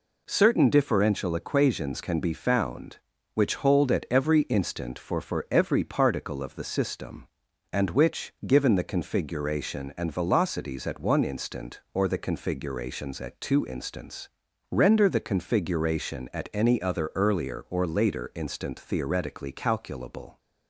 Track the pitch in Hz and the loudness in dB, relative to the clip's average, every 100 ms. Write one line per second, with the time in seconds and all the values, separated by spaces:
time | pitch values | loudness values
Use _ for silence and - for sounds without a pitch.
0 | _ _ - - 214 233 131 143 - 104 | _ _ -10 4 4 6 6 6 4 4
1 | 104 101 92 82 - 139 143 90 71 65 | 4 2 0 -2 0 2 2 2 -4 -4
2 | - 82 82 78 - 123 69 60 60 - | -2 0 0 -2 0 0 0 -6 -14 -16
3 | _ _ _ - 104 - 139 143 139 85 | _ _ _ 0 0 2 4 4 4 0
4 | - 131 156 156 - 110 90 - 62 65 | 2 0 4 2 4 0 0 -4 -6 -8
5 | - 85 - 85 - 139 185 131 80 - | -4 -4 -2 -4 2 2 2 0 -2 0
6 | 135 82 - 69 67 - 73 - 120 - | 0 0 -6 -6 -6 -8 -4 -4 -4 -6
7 | 64 - - _ _ _ _ 101 95 95 | -12 -12 -18 _ _ _ _ -2 0 4
8 | 160 - - _ 95 139 131 95 87 92 | 2 0 -14 _ 2 4 6 2 2 -2
9 | - 104 76 78 73 76 - 73 69 - | 0 -2 -2 -4 -2 -2 -4 -6 -8 -4
10 | 85 82 87 135 185 - 71 65 - 73 | -4 -2 0 0 0 -4 -6 -6 -6 -4
11 | 87 147 90 67 - 62 58 - _ 95 | 0 0 0 -4 -8 -8 -10 -14 _ -2
12 | 95 92 - 82 - 71 71 64 62 - | 0 0 -2 -2 -2 -4 -4 -6 -6 -6
13 | 71 65 64 _ - 143 - 64 - - | -8 -8 -10 _ -2 -2 -2 -8 -8 -10
14 | - - - _ _ _ _ 92 165 214 | -12 -14 -16 _ _ _ _ 2 4 6
15 | 202 120 - 95 - 113 87 82 80 80 | 4 2 0 -2 2 0 2 0 2 0
16 | - 65 62 85 - 104 113 123 92 87 | -4 -8 -8 -8 -6 2 2 4 0 -2
17 | 80 92 104 95 65 58 - 90 90 82 | -4 0 2 2 -2 -6 -4 -2 0 2
18 | 110 67 62 - 76 - 76 65 - 90 | 0 0 -8 -6 -6 -6 -8 -8 -4 -4
19 | 69 90 78 - 69 - 120 110 - 67 | -2 -2 -4 -8 -10 -4 -2 -2 -4 -10
20 | 62 65 58 _ _ _ | -10 -12 -14 _ _ _